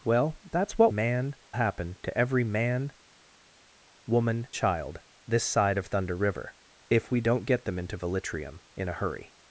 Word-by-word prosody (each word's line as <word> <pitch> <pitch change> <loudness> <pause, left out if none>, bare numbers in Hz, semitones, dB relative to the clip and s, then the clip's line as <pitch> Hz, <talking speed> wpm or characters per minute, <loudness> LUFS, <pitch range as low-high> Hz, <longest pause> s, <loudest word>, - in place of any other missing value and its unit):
Well, 125 +7 +2
that's 195 +5 -1
what 225 0 +8
man 125 - 0 0.2
happen 100 -7 -2
to - - -5
every 125 +1 +3
man, 120 +5 0 1.1
woman 115 0 +1
child - - -1 0.3
this 115 0 +3
side 100 -1 +3
of 95 -3 -2
Thunder 90 -1 -2
River 100 0 -2 0.3
if 115 +1 +3
we 125 - +3
don't 120 +1 +2
get 125 -2 +2
them 90 - -3
into 90 +1 -6
Velitrium 90 +2 -5
in - - -4
a - - -3
hurry.' - - -5
115 Hz, 160 wpm, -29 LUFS, 100-125 Hz, 1.1 s, what